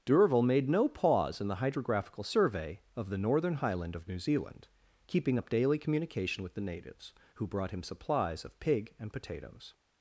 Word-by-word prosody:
D'Urville 160 -13 +7
made 130 +2 +4
no 210 - +4
pause 170 - +2
in 100 - -3
the 100 - -2
hydrographical 120 -3 -2
survey - - +1
of 115 -5 -6
the 100 -1 -3
northern 155 - +2
highland 90 - -3
of 85 +1 -11
New 95 - -6
Zealand, 140 +10 -2 0.4
keeping 135 -8 +1
up 120 - -2
daily 130 +6 +3
communication 150 - -2
with 90 - -10
the 105 - -6
natives, 90 -3 -9 0.2
who - - -5
brought 95 -1 -4
him 90 -4 -7
supplies - - -2
of - - -16
pig 110 +2 0
and 110 -2 -9
potatoes. - - -11
115 Hz, 180 wpm, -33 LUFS, 95-145 Hz, 0.4 s, D'Urville